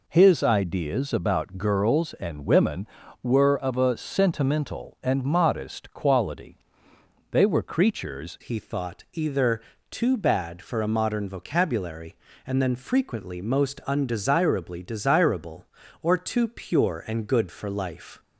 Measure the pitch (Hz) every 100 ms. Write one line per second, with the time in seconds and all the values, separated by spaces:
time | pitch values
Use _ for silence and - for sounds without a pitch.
0 | _ 165 190 165 135 104 92 92 76 98
1 | 139 107 87 87 76 95 104 98 104 147
2 | 170 - 87 73 73 156 107 78 107 -
3 | - - 123 131 143 139 135 123 127 120
4 | - - 190 - 135 151 147 69 60 _
5 | 127 135 131 175 160 78 67 - - -
6 | 139 131 90 69 58 - _ _ _ _
7 | _ _ _ 123 208 143 - - 208 -
8 | 80 69 78 - - 113 _ 101 90 82
9 | - - 156 139 127 113 - _ _ -
10 | 247 254 160 104 85 87 - 120 107 110
11 | 110 107 101 92 - 160 180 117 87 80
12 | 82 - _ - - 131 131 127 - 262
13 | 262 110 92 90 101 135 139 - - 139
14 | 131 113 104 151 180 104 85 87 90 110
15 | 135 160 165 92 82 82 _ _ - -
16 | 160 175 - 240 233 - - 160 107 82
17 | - 113 107 123 95 - 104 101 92 80
18 | - - _